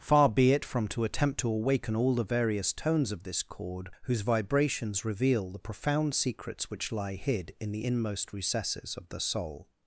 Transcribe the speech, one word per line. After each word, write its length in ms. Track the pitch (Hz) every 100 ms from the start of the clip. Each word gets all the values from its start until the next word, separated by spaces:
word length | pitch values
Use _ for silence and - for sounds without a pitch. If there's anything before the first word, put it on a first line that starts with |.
Far 280 | - 147 143
be 220 | 110 127
it 140 | 139
from 220 | - 123 107
to 140 | -
attempt 360 | 113 - 143 131
to 80 | 120
awaken 460 | 110 117 135 -
all 200 | 113 127
the 80 | 120
various 500 | 104 120 113 104 92
tones 380 | - 156 160 117
of 100 | 98
this 220 | 92 -
chord, 480 | - - 92 90 92 -
whose 160 | - 120
vibrations 840 | 104 113 101 143 147 - 110 101
reveal 460 | 113 101 131 120 92
the 80 | 95
profound 560 | - - - 147 156
secrets 560 | - 131 113 - - -
which 200 | 104 -
lie 220 | 110 98
hid 420 | 98 - 110 85 -
in 120 | 107
the 140 | 107
inmost 500 | 123 123 110 101 -
recesses 640 | 101 - - 90 - - -
of 120 | 87
the 120 | -
soul. 480 | - 107 82 73 - _